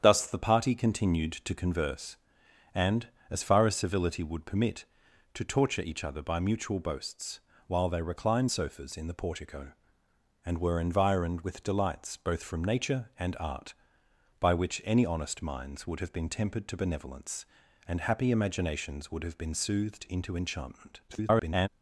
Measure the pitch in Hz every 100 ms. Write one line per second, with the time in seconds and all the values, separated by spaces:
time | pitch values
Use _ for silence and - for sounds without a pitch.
0 | 107 98 - 90 113 113 131 117 117 101
1 | 98 82 80 - - - 90 87 73 65
2 | - - _ _ _ _ _ 101 92 110
3 | - _ - - - 98 110 - 95 98
4 | 87 - 78 80 - 98 113 - - _
5 | _ _ _ - - 135 135 - 82 78
6 | 73 71 73 85 92 110 - 98 82 69
7 | - - - - _ _ - 90 90 85
8 | 82 85 110 117 127 - 73 - 69 -
9 | 80 82 90 78 73 71 69 _ _ _
10 | _ _ _ _ 87 85 87 85 85 92
11 | 98 98 85 87 90 - - 101 95 -
12 | - - 90 85 - 82 90 127 - 131
13 | 113 - 90 87 80 67 - - _ _
14 | _ _ _ _ 90 87 90 - - 113
15 | 104 82 73 - 80 67 69 69 - 80
16 | 87 87 82 - 104 113 101 92 92 76
17 | 65 65 - - - _ _ _ - 87
18 | - 110 127 113 101 92 87 73 - 71
19 | - 80 85 - 80 78 - 101 107 -
20 | - 92 90 90 90 - 65 - - -
21 | _ - 107 113 80 90 95 _